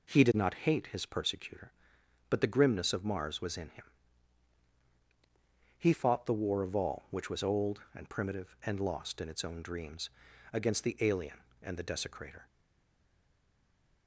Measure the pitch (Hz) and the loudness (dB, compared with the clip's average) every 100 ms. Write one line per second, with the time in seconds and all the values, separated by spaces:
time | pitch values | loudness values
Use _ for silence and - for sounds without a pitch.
0 | - 147 120 107 95 - - 147 - 95 | 6 8 8 6 2 0 0 0 -2 -10
1 | - - 82 - - - - _ _ _ | -6 -4 -4 -8 -14 -16 -20 _ _ _
2 | _ _ _ 123 107 120 143 98 85 98 | _ _ _ 0 2 6 6 6 0 -2
3 | 104 95 76 - 90 90 78 - - _ | -2 -2 -4 -4 -6 -6 -10 -14 -20 _
4 | _ _ _ _ _ _ _ _ _ _ | _ _ _ _ _ _ _ _ _ _
5 | _ _ _ _ _ _ _ _ 170 160 | _ _ _ _ _ _ _ _ 2 4
6 | 127 123 - 110 104 98 95 101 87 - | 4 2 0 0 2 2 2 0 0 -2
7 | - 95 - - 98 104 104 101 - - | -6 -6 -4 -2 0 2 0 -4 -12 -16
8 | 76 - 98 98 92 - - 101 98 78 | -8 -4 -4 -4 -10 -8 -6 -2 -2 -2
9 | - - 80 80 82 82 82 87 78 80 | -8 -8 -8 -6 -6 -8 -8 -8 -8 -10
10 | - _ - - - 113 110 104 120 - | -12 _ -20 -20 -6 -2 0 0 -2 2
11 | 110 95 76 - _ _ - 87 92 82 | 2 2 -4 -12 _ _ -10 -8 -6 -6
12 | - - 76 - - _ _ _ _ _ | -6 -10 -14 -16 -20 _ _ _ _ _
13 | _ _ _ _ _ _ _ _ _ _ | _ _ _ _ _ _ _ _ _ _